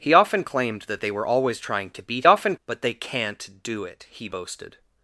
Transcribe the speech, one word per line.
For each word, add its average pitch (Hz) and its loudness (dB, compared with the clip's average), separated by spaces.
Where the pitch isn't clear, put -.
He 151 4
often 202 6
claimed 117 -4
that 104 -6
they 104 -2
were 101 -4
always 123 0
trying 98 -6
to - -16
beat 123 -8
often. 202 6
"But 117 -8
they 120 -2
can't 104 -8
do 110 -6
it," 87 -14
he 110 -14
boasted. 90 -12